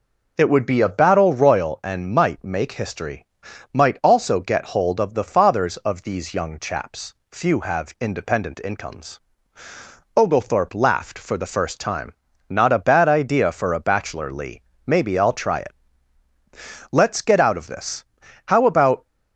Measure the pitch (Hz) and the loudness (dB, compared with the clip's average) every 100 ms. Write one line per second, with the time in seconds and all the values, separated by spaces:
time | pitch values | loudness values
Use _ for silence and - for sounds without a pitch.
0 | _ _ _ - 143 139 127 123 104 98 | _ _ _ 0 2 2 2 0 0 4
1 | 160 196 190 127 139 107 80 - 95 92 | 4 6 4 4 4 4 0 -6 -8 -6
2 | 90 123 135 - 95 95 120 - 101 - | -2 0 0 -2 -8 -4 -4 -6 -10 -8
3 | 78 67 _ _ - - - 131 139 - | -10 -10 _ _ -20 -20 -6 2 2 4
4 | 165 240 - 95 - 107 - 107 90 90 | 4 4 2 -2 0 -4 -2 -2 -2 -2
5 | 104 110 98 175 202 117 90 - 110 90 | -4 -4 0 2 4 2 -4 -4 -6 -6
6 | - 92 82 95 82 78 - 82 - - | -6 -8 -6 -6 -6 -10 -8 -8 -8 -14
7 | - _ _ - 175 139 98 85 78 - | -16 _ _ -6 -2 -2 -2 -6 -6 -8
8 | 117 87 - 117 85 - 98 104 - - | -6 -6 -2 -4 -4 -10 -10 -10 -12 -16
9 | - - _ _ _ _ - - - - | -20 -20 _ _ _ _ -20 -20 -20 -20
10 | _ - 214 143 - 107 87 104 127 98 | _ 2 4 2 2 -2 -2 0 0 0
11 | - - - 98 90 104 82 - - 85 | -6 -20 -8 -6 -4 -4 -4 -6 -8 -6
12 | 62 _ _ _ _ 98 123 117 127 151 | -10 _ _ _ _ 0 2 2 4 4
13 | 160 151 135 143 92 - 95 85 101 101 | 4 2 0 0 0 -2 -4 -2 0 -2
14 | - 80 71 69 69 - _ _ - 170 | -2 -10 -8 -8 -12 -14 _ _ -2 -2
15 | 117 92 104 - - 80 - _ _ _ | 0 0 0 0 -4 -4 -8 _ _ _
16 | _ _ _ _ _ - - - - 139 | _ _ _ _ _ -20 -20 -20 -2 2
17 | 226 - - - 131 87 78 60 - - | 2 0 0 4 2 0 -8 -12 -12 -12
18 | _ _ - - - 214 247 165 135 - | _ _ -20 -20 0 2 4 4 2 2
19 | _ _ _ | _ _ _